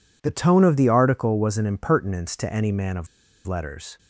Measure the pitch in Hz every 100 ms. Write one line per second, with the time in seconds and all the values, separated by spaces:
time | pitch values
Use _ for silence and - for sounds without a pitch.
0 | _ _ 151 - 170 180 185 139 127 117
1 | 131 131 117 107 107 104 107 98 - 156
2 | 101 92 85 - 92 107 107 101 95 92
3 | 78 _ _ _ 92 90 76 73 - -